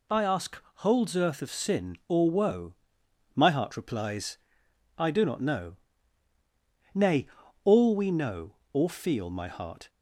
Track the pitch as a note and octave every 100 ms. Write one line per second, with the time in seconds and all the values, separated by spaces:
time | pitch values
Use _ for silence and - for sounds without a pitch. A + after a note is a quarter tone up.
0 | _ A3 G3+ F#3 - - _ _ F#3+ B3
1 | F#3+ F3 F3 C#3 C#3 - - D#3+ F2+ F2
2 | _ E3+ E3+ F3 G#3 F2+ F2 - _ _
3 | _ _ _ - D#3+ C#3+ G#2 - - A2+
4 | G#2+ G#2 - - _ _ _ _ _ -
5 | E3 D#3 G3 - C3+ B2 F2 F#2 _ _
6 | _ _ _ _ _ _ _ _ _ G3
7 | G3 D3 - - - _ G3+ A3+ A#3+ G3+
8 | G3 E3 C3+ F2+ E2 _ _ C3+ E3+ -
9 | F#3+ B2 F2 F2+ F2+ - E2+ - - _